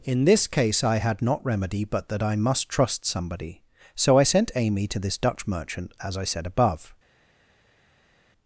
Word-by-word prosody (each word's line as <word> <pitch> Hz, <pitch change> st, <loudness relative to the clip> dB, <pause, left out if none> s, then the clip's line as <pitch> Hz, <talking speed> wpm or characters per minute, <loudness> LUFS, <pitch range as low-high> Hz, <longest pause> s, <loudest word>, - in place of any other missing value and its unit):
In 130 Hz, 0 st, -2 dB
this 205 Hz, +4 st, +6 dB
case 110 Hz, -9 st, +1 dB
I 110 Hz, 0 st, 0 dB
had 110 Hz, +1 st, -4 dB
not 130 Hz, +5 st, -3 dB
remedy 105 Hz, -4 st, -4 dB
but 105 Hz, -3 st, -7 dB
that 105 Hz, 0 st, -6 dB
I 105 Hz, 0 st, -2 dB
must 125 Hz, +5 st, +1 dB
trust -, -, +1 dB
somebody, 85 Hz, -1 st, -1 dB, 0.3 s
so 135 Hz, -1 st, +5 dB
I 140 Hz, -, +6 dB
sent 190 Hz, -, +4 dB
Amy 105 Hz, -4 st, -2 dB
to 105 Hz, -, -6 dB
this 95 Hz, 0 st, -1 dB
Dutch -, -, -4 dB
merchant, 90 Hz, 0 st, -9 dB
as 100 Hz, -1 st, -8 dB
I 95 Hz, -, -7 dB
said 85 Hz, -3 st, -1 dB
above. 90 Hz, -, -2 dB
105 Hz, 175 wpm, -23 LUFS, 95-125 Hz, 0.3 s, this